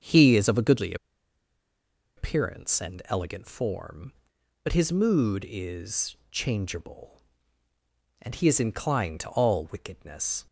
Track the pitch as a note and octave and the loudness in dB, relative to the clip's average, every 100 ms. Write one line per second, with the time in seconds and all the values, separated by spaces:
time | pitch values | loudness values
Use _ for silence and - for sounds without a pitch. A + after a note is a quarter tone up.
0 | - E3 C#3 A2+ G2 A2+ A2+ C3 F2 E2+ | 6 8 10 8 4 2 2 0 0 -8
1 | _ _ _ _ _ _ _ _ _ _ | _ _ _ _ _ _ _ _ _ _
2 | _ _ - D#3 A#2+ - - - F2+ F#2 | _ _ -4 -2 -2 -6 -6 -4 -4 -10
3 | - G2 F2+ G2 - - A#2 F2 E2 D#2+ | -4 -4 -4 -8 -14 -6 -4 -4 -10 -14
4 | C3 _ _ _ _ _ D#3 E3+ E3 F3+ | -16 _ _ _ _ _ 0 0 2 2
5 | A3+ F3+ A2+ G2 F#2+ G#2 F2+ F2 F2 - | 4 4 2 0 -6 -8 -8 -8 -8 -6
6 | - - _ - - G#2+ F#2 E2+ - - | -6 -10 _ -6 -4 -2 -4 -8 -12 -18
7 | - - _ _ _ _ _ _ _ _ | -20 -20 _ _ _ _ _ _ _ _
8 | _ _ - - E3 C#3 A2+ - - C#3 | _ _ -12 2 2 4 0 -2 -2 -2
9 | F2+ D#2 - - A#2+ F2+ E2 - - - | -2 -6 -4 2 2 2 -4 -12 -14 -16
10 | - D2 - - - | -18 -10 -8 -8 -10